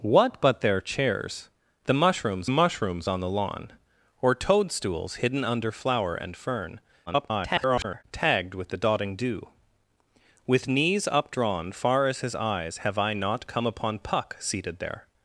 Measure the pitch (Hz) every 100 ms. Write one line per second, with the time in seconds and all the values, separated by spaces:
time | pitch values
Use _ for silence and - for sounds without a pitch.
0 | 107 151 247 - 143 123 110 95 - -
1 | 135 98 - - - _ _ _ - 135
2 | 180 175 117 95 90 139 170 - 101 87
3 | 92 92 90 101 98 - - - _ _
4 | _ _ 131 127 - 202 196 - 104 80
5 | 92 - 123 139 117 120 113 - 131 123
6 | 92 - 90 87 - 120 85 - _ _
7 | - 139 - 107 87 - 131 123 107 87
8 | _ - 165 110 90 95 90 92 110 107
9 | 101 98 123 104 - _ _ _ _ _
10 | _ _ _ _ - 127 - 135 160 202
11 | - 143 - - 113 90 85 - 123 131
12 | 135 131 123 78 110 95 82 - 107 101
13 | 104 107 98 113 - 120 117 - 110 107
14 | - 156 - - - 98 87 85 - -
15 | _ _